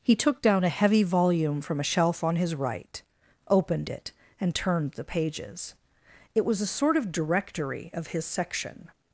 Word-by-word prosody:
He 235 - +6
took 295 +6 +1
down 200 -5 +5
a 180 - +4
heavy 205 +5 +4
volume 175 -5 +2
from 145 0 -4
a 145 -1 0
shelf 170 +2 +2
on 165 +1 +1
his 170 -2 0
right, 130 -4 -6 0.5
opened 160 - +2
it - - -9 0.3
and 175 -4 -1
turned 170 -7 0
the - - -9
pages. 160 -2 -5 0.6
It 220 -2 +2
was 220 -3 +1
a 205 - 0
sort 295 +10 +3
of 225 - 0
directory 165 -2 -2
of 165 -1 -7
his 165 -2 -4
section. 175 +1 -4
175 Hz, 175 wpm, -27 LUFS, 160-200 Hz, 0.6 s, He